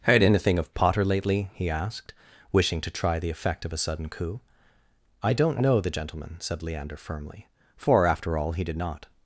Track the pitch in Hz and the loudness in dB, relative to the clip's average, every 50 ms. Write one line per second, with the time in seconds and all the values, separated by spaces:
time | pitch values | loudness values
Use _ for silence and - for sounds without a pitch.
0 | - - 120 117 98 92 104 95 - 104 90 87 80 - _ - 92 90 95 104 | 6 6 6 6 8 6 6 4 4 2 2 2 0 -4 _ 2 2 4 4 2
1 | 98 98 98 98 95 98 98 101 101 95 - - 92 85 78 78 87 107 - - | 0 0 0 0 0 0 -2 -2 -2 -6 -8 -6 -4 -4 -2 -2 -4 -6 -8 -10
2 | - - - _ - - - - _ _ - 98 90 - 90 80 - - - - | -16 -18 -20 _ -20 -20 -20 -20 _ _ 2 2 2 4 -2 -4 -6 -8 -6 -2
3 | - 87 82 82 82 85 78 - - 95 82 - - 82 80 78 - - 78 78 | 0 0 0 0 -2 -6 -6 -4 -4 -4 -4 -4 -8 -8 -6 -6 -6 -6 -6 -6
4 | 78 80 - - 87 82 98 127 _ _ _ _ _ _ _ _ _ _ _ _ | -8 -10 -8 -8 -8 -8 -8 -10 _ _ _ _ _ _ _ _ _ _ _ _
5 | _ _ _ _ - 107 117 - 151 165 143 107 127 135 131 107 87 87 80 80 | _ _ _ _ -2 0 2 2 0 0 0 0 2 4 4 2 2 0 -4 -4
6 | 78 76 - 78 76 76 82 82 - - 85 80 82 82 80 76 71 76 76 - | -8 -8 -10 -10 -12 -12 -12 -12 -8 -8 -8 -6 -6 -8 -8 -8 -8 -10 -12 -14
7 | - - 80 76 73 - - 113 - _ _ _ _ _ _ _ - - 131 101 | -10 -8 -8 -8 -8 -12 -14 -16 -20 _ _ _ _ _ _ _ 2 4 6 6
8 | 87 85 82 - - 85 82 78 73 80 82 85 90 82 78 80 87 85 76 73 | 6 4 2 0 -2 -2 -2 0 -2 -2 -2 -2 -4 -4 -4 -4 -4 -6 -6 -10
9 | - _ _ _ _ | -14 _ _ _ _